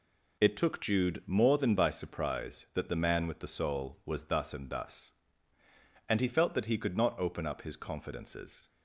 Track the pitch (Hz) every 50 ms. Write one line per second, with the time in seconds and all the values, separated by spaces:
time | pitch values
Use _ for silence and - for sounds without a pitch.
0 | _ _ _ _ _ _ _ _ 107 104 - - 170 160 - - - - 101 95
1 | 90 90 82 - - - 90 101 113 131 143 143 143 120 107 92 87 80 80 -
2 | - 80 - - 76 71 65 62 58 62 - - - _ _ 92 90 - 85 82
3 | 85 85 85 85 82 82 78 - - 80 - - 82 76 71 69 67 67 69 _
4 | _ 78 78 73 - _ 82 78 71 - - 71 67 64 65 64 - - - -
5 | - - _ _ _ _ _ _ _ _ _ _ _ _ _ _ _ _ _ -
6 | _ - 110 107 127 120 - 160 170 170 - 131 104 110 117 101 - 101 90 101
7 | 117 120 - - 92 85 - - 80 76 71 - - 80 73 - - - 80 76
8 | - - 69 62 55 - - 52 50 - - - - _ _ _